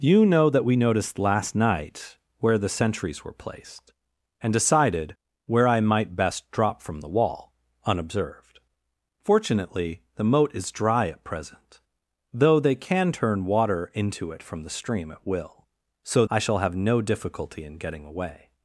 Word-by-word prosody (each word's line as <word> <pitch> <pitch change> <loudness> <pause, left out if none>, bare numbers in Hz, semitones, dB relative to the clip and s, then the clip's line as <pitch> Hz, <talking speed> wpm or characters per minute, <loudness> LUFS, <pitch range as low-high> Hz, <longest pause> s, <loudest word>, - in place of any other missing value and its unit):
You 195 +10 +7
know 160 -6 +6
that 135 -5 +2
we 125 +1 +4
noticed 115 -5 +1
last 100 0 +1
night 105 -8 -1 0.2
where 115 0 +3
the 100 -2 -3
sentries 110 -2 -2
were - - -14
placed, - - -15 0.5
and 115 - -1
decided 115 - +3 0.3
where 120 +2 +4
I 120 -2 +4
might 110 -4 +1
best - - -2
drop - - -1
from 75 - -11
the 75 +4 -13
wall 115 - -1 0.3
unobserved. 80 -2 -4 0.6
Fortunately 100 - 0
the 105 - -5
moat 145 +6 +3
is 90 - -5
dry 110 +1 +1
at 80 - -11
present, - - -12 0.5
though 150 +5 +6
they 145 -2 +3
can 180 +7 0
turn 105 - -1
water 100 -3 0
into 100 -5 -4
it 80 - -14
from 80 - -11
the 80 - -13
stream 90 -10 -5
at - - -20
will, 90 -5 -7 0.3
so 115 - +3
I 110 - +1
shall 110 -1 +1
have 95 -2 -1
no 115 +5 +2
difficulty 105 -6 -5
in 75 +1 -16
getting 80 -2 -9
away. 80 0 -10
110 Hz, 165 wpm, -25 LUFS, 90-120 Hz, 0.6 s, You